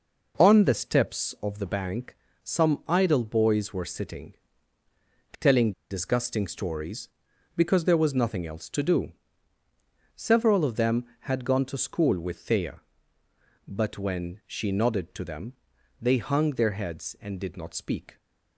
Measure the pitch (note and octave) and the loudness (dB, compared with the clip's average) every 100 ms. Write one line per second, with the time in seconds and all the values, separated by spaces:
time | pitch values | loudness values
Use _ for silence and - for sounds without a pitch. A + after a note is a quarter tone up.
0 | _ _ _ - F#3 G#3+ E3+ A#2 - C#3+ | _ _ _ 6 8 8 6 2 2 2
1 | - - - - G#2 G2+ F#2+ G2+ F#2+ G#2 | 2 -4 -10 -6 -6 -4 -4 -2 -2 -6
2 | B2+ _ _ _ - - D#3+ D3 - F3 | -8 _ _ _ -8 2 2 2 0 0
3 | F#3+ C#3 A2 A2+ A2 G#2+ G2+ F#2+ F2 - | 2 2 2 2 4 2 0 -6 -6 -8
4 | G2+ D#2 D#2+ - _ _ _ _ _ _ | -8 -8 -12 -18 _ _ _ _ _ _
5 | _ _ _ - D3 C3 A2+ G2 _ F#2+ | _ _ _ 0 2 4 2 -2 _ -10
6 | - B2 - A2+ F#2+ - F#2 D#2+ D#2 A2+ | -2 -2 -2 -4 -4 -4 -6 -4 -6 -10
7 | - _ _ _ _ - E3+ F#3 E3 E3+ | -14 _ _ _ _ -4 0 2 2 2
8 | D#3 C3 A2+ F#2+ E2 D#2 - - D3+ D#3 | 2 0 -2 -2 -6 -10 -6 -4 0 0
9 | D#2+ - _ _ _ _ _ _ _ _ | -2 -12 _ _ _ _ _ _ _ _
10 | _ - - A3+ A3+ G3+ D3 A2+ A2+ A#2 | _ -16 2 4 4 2 2 2 2 0
11 | A#2+ _ - C3 B2 C3 C3 C3+ - - | -4 _ -6 -4 0 0 0 -4 -6 0
12 | D3+ F#2 F2 E2+ - A2 E2 - _ _ | 2 2 -2 -8 0 0 0 -8 _ _
13 | _ _ _ _ _ _ - G2 G#2+ - | _ _ _ _ _ _ -10 -4 -4 -2
14 | G2 F2+ F2 F#2+ _ - G#2 G2 A#2 A2 | -4 -2 -4 -8 _ -6 -2 2 2 0
15 | F2 - E2+ D2+ G#2+ - _ _ _ _ | -6 -10 -8 -8 -10 -14 _ _ _ _
16 | A#2+ C3 - C#3+ D#3 B2+ A2 G2 F#2 E2 | 0 0 0 0 0 0 -2 0 -6 -6
17 | - - G2+ F#2+ F#2 F2 E2 - - G2+ | -12 -12 -10 -6 -8 -8 -12 -10 -6 -6
18 | - - _ _ _ | -8 -20 _ _ _